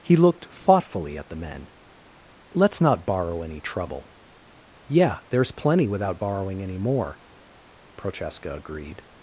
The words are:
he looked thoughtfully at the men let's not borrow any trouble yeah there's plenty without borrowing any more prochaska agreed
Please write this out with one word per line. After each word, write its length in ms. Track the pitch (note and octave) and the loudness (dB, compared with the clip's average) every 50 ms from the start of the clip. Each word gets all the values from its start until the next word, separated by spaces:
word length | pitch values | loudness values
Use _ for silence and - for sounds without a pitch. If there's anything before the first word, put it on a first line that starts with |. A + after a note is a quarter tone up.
| _ | _
he 120 | - F3 | 6 6
looked 320 | D#3+ E3+ F3 E3+ - - | 8 8 6 4 2 -12
thoughtfully 680 | - - - - - F#3+ F#3 - - - F#2+ D#2 D2 D2 | -20 -20 -2 4 6 6 6 4 -4 -8 -8 -6 -6 -8
at 120 | D2 D2 - | -10 -10 -10
the 60 | D#2+ | -10
men 340 | D#2+ E2 D#2 C#2+ C#2 C#2 - - - - - - - - - - - - - - - - - - | -10 -10 -10 -12 -14 -16 -18 -20 -20 -20 -20 -20 -20 -20 -20 -20 -20 -20 -20 -20 -20 -20 -6 2
let's 260 | F3 F#3+ G3+ - - | 2 2 2 4 4
not 240 | E3+ D3+ B2 F2+ F2+ | 4 4 4 2 0
borrow 380 | - G2 F#2 F2 E2+ E2+ E2 E2 | -2 -2 -2 -2 -2 -4 -6 -6
any 180 | D#2+ D#2 D#2 | -8 -10 -10
trouble 540 | - - - - F2 - - C#2 - - - - - - - - - - - - - - - - - | -12 -8 -8 -6 -8 -6 -10 -12 -12 -16 -20 -20 -20 -20 -20 -20 -20 -20 -20 -20 -20 -20 -20 -20 -8
yeah 320 | - C#3+ E3+ F3+ C3+ E2+ - - - | 0 4 4 4 4 0 -6 -6 -2
there's 220 | - B2 B2+ - | 0 2 2 2
plenty 360 | - - - D3 E3 F#3 D3 | -2 0 0 2 4 4 2
without 340 | G2+ G2+ G2 G#2 G2 F2+ F#2 | 0 -2 -2 -4 -4 -4 -4
borrowing 440 | G#2 G2+ G2+ G2 F#2+ F#2+ F#2+ F#2+ G2 | -4 -4 -2 -4 -4 -4 -6 -6 -8
any 140 | F#2+ F#2 | -8 -6
more 420 | F#2 G2+ A#2+ C#3 C3 F#2+ C#2+ C#2 - - - - - - - - - - - - - - - - | -4 -2 0 0 0 -2 -4 -8 -14 -20 -20 -20 -20 -20 -20 -20 -20 -20 -20 -20 -20 -20 -20 -20
prochaska 600 | - - G2+ - - F2 D#2 - - - E2 C#2+ | -8 -8 -8 -6 -6 -8 -6 -6 -8 -8 -10 -10
agreed 500 | C#2+ - - D#2 D2+ D2 C#2+ E2+ - - - - - | -10 -12 -12 -12 -12 -12 -12 -16 -18 -20 -20 -20 -20